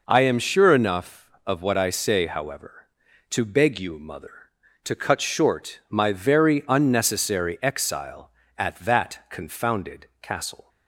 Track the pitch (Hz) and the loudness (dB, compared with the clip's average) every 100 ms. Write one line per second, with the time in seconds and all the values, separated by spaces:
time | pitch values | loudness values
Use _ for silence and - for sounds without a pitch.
0 | - 120 131 120 - 190 190 139 107 90 | 4 4 4 2 0 4 6 6 4 -2
1 | - - _ _ - 90 92 95 92 - | -6 -20 _ _ -6 -2 0 0 0 -2
2 | - 101 80 78 76 71 - - _ _ | 0 0 0 -4 -8 -12 -18 -20 _ _
3 | _ _ _ - 110 104 151 98 92 78 | _ _ _ -4 0 2 2 0 -10 -10
4 | 78 71 - - - _ _ _ - - | -14 -16 -18 -20 -20 _ _ _ -10 -6
5 | - 139 - - 147 80 - - _ 107 | 0 0 0 2 2 0 -8 -18 _ 0
6 | 107 95 107 147 160 147 - 135 143 120 | 0 0 2 4 4 2 0 2 4 2
7 | - 104 - 95 87 85 135 - - 73 | 0 -4 -2 -2 -2 -2 -4 -2 -6 -6
8 | 69 69 - _ _ - 95 - 90 120 | -10 -16 -20 _ _ -8 -8 -6 0 0
9 | 92 - _ - 85 - 117 110 87 69 | 0 -12 _ -12 -12 -4 -2 -2 -4 -14
10 | - _ - 90 - - _ _ | -20 _ -10 -8 -8 -14 _ _